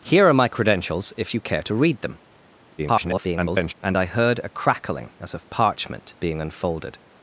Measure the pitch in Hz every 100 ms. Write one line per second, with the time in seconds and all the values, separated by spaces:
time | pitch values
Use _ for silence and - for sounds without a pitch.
0 | - 175 190 135 123 - 107 95 - 82
1 | - - - 113 - 78 - 110 165 127
2 | 65 - _ _ _ _ _ - 76 113
3 | 87 92 92 85 87 95 85 - 95 95
4 | 92 117 117 117 - - - 127 - 73
5 | 58 - 90 - - - 107 - - -
6 | - - 85 80 78 - 90 80 67 -
7 | _ _